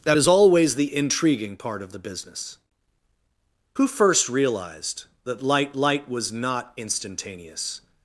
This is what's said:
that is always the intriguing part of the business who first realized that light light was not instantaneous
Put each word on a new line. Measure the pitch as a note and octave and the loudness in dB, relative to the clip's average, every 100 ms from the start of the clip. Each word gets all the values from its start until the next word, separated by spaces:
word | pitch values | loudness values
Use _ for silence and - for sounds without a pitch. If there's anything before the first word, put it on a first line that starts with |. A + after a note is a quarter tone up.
that | D#3 | 4
is | D3+ C#3+ | 4 6
always | F#3+ G3+ F3 D#3+ | 8 8 6 4
the | B2+ C#3+ | 2 -2
intriguing | C#3+ C#3+ - D#3+ B2+ G#2+ G2 | 0 -2 2 2 0 -4 -8
part | A#2+ G#2 | -10 -8
of | F#2+ | -10
the | F#2+ | -12
business | G2 F2+ F2 - - - _ _ _ _ _ _ _ _ _ _ _ | -12 -12 -12 -14 -14 -16 _ _ _ _ _ _ _ _ _ _ _
who | - C4+ | -2 -2
first | - G3+ D#3+ - | 4 4 4 0
realized | B2+ C3+ G#2+ F2 D#2+ - - - _ | 0 0 -2 -8 -10 -10 -10 -16 _
that | - A#2 | -10 -6
light | C3 C#3+ C#3+ C3+ | 0 0 0 0
light | C#3+ C#3+ C#3 | 0 0 -4
was | A#2+ G#2+ | -6 -6
not | A2+ B2+ B2 - - | -6 -4 -6 -8 -14
instantaneous | A2 - G2+ F#2 G#2+ F2+ E2 D#2+ - - _ _ | -8 -8 -8 -12 -12 -14 -16 -12 -10 -12 _ _